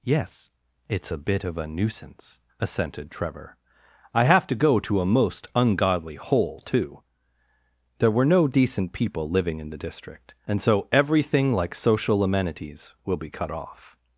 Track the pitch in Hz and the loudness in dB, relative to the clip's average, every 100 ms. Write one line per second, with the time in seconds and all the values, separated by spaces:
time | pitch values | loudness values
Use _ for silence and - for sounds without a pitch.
0 | 117 147 85 - - _ _ _ - 95 | 0 -2 -2 -12 -20 _ _ _ -4 -4
1 | - 78 76 98 92 82 78 80 107 - | -4 -4 -2 -2 -2 -6 -6 -2 -4 -4
2 | - - - - _ _ - - 80 - | -14 -18 -20 -20 _ _ -4 -2 -4 -6
3 | 76 - 85 76 73 _ _ _ _ _ | -14 -6 -6 -6 -18 _ _ _ _ _
4 | _ 117 123 180 - 113 156 113 - 101 | _ 2 6 4 2 0 2 2 2 0
5 | 90 123 104 - - 120 123 95 95 90 | 2 2 2 -2 -4 2 2 4 2 2
6 | 80 73 - 131 82 76 - 123 78 - | -2 -14 0 2 2 -4 -2 -2 -2 -10
7 | _ _ _ _ _ _ _ _ _ _ | _ _ _ _ _ _ _ _ _ _
8 | 113 110 135 180 151 131 127 - 90 - | 2 2 4 4 4 2 2 0 -4 -2
9 | 117 82 78 92 85 80 76 76 82 - | -4 -2 0 0 0 -6 -10 -10 -10 -12
10 | - 80 _ _ - 104 - 104 - 131 | -18 -20 _ _ -4 0 4 2 4 2
11 | 143 156 143 143 135 104 87 - 120 107 | 4 2 2 0 2 0 -2 0 2 2
12 | - 104 95 98 92 76 76 73 - _ | 2 2 2 2 0 -4 -12 -14 -20 _
13 | - 85 78 - 80 80 - - - _ | -6 -4 -6 -8 -6 -6 -10 -16 -20 _
14 | _ | _